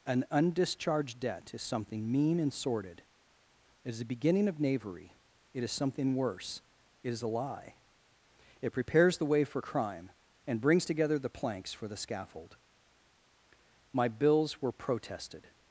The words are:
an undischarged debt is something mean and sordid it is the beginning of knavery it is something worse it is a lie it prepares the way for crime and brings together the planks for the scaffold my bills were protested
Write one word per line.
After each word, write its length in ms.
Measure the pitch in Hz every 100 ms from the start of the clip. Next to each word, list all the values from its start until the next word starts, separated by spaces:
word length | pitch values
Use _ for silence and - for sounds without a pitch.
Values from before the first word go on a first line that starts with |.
an 200 | - 127 127
undischarged 880 | 151 175 170 175 - - 151 139 120
debt 340 | 123 87 -
is 80 | -
something 500 | - 117 104 110 110
mean 280 | 135 151 170
and 120 | 147
sordid 500 | - 139 113 92 85 - _ _ _ _ _ _ _
it 60 | 127
is 100 | 113
the 60 |
beginning 420 | 117 120 151 190 208
of 120 | 151
knavery 560 | 143 135 104 85 87 - _ _ _
it 100 | 131
is 80 | 117
something 440 | - 139 135 135
worse 460 | 131 127 - - - _ _ _ _
it 60 | 123
is 120 | 117
a 60 | 113
lie 480 | 113 139 101 - - _ _ _ _ _ _ - -
it 100 | 123
prepares 460 | - 123 156 175 175
the 80 |
way 180 | 147 151
for 180 | 139 135
crime 520 | - 143 107 90 92 - _ _ -
and 140 | 113
brings 260 | 131 175
together 340 | - 156 151 151
the 120 | 135
planks 420 | - 127 98 -
for 160 | - 107
the 80 | 104
scaffold 600 | - 104 92 80 85 - _ _ _ _ _ _ _ _ _ - _ _ _
my 160 | 127 120
bills 520 | 110 147 156 151 -
were 120 | 127
protested 760 | - - 117 - 92 - 80 - _ _